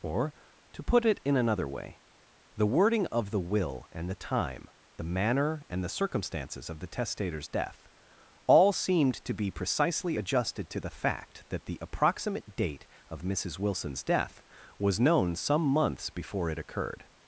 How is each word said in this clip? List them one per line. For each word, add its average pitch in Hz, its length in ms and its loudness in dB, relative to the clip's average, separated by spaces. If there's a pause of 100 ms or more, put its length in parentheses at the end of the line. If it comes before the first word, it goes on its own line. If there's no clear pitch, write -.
Or, 104 320 -2 (400)
to - 100 -12
put 233 220 4
it 214 180 2
in 143 140 4
another 107 320 2
way: 53 320 -8 (540)
the 107 100 4
wording 190 420 4
of 110 220 -2
the 101 100 0
will 85 520 0
and 85 180 -4
the 92 60 -2
time, 90 520 -2 (300)
the 85 60 -6
manner 123 680 0
and 92 140 -2
the - 120 -4
circumstances - 760 -4
of 80 100 -8
the 90 80 -8
testator's 90 600 -4
death, - 400 -6 (600)
all 180 260 8
seemed 156 420 2 (100)
to 123 80 -2
be 98 180 -2
precisely 156 680 -2
adjusted 117 560 -2
to - 80 -4
the 82 120 -6
fact - 580 -6
that 90 160 -4
the 85 160 -6
approximate - 720 -2
date 80 320 -2 (220)
of 80 160 -8
Missus 90 340 -2
Wilson's 92 460 -2
death - 380 -2 (360)
was 101 220 2
known 120 340 4
some 151 280 0
months 135 480 0
before 87 380 -4
it 80 100 -2
occurred. - 480 -6 (200)